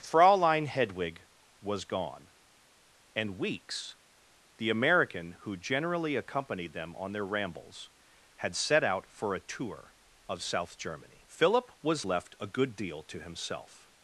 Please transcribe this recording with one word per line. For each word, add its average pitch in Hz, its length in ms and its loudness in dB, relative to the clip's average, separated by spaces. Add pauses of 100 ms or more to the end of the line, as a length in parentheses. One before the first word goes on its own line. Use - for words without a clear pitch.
Fraulein 165 640 8
Hedwig 92 560 0 (400)
was 98 240 -4
gone, 76 460 -6 (840)
and 104 220 -2
Weeks, - 580 -8 (640)
the 110 120 0
American 110 720 2
who 104 140 -6
generally 151 600 -2
accompanied 104 580 -4
them 85 220 -8
on 98 160 -6
their 104 140 -4
rambles, 98 640 -6 (480)
had 92 180 -4
set 151 280 4
out 95 240 0
for 101 280 -2
a 87 40 -4
tour - 560 -10 (320)
of 92 140 -6
South - 360 -4
Germany. - 500 -12
Philip 214 440 2 (100)
was 151 240 0
left 90 360 -2
a 104 80 -8
good 123 280 -2
deal 80 280 -8
to - 160 -12
himself. - 720 -12 (120)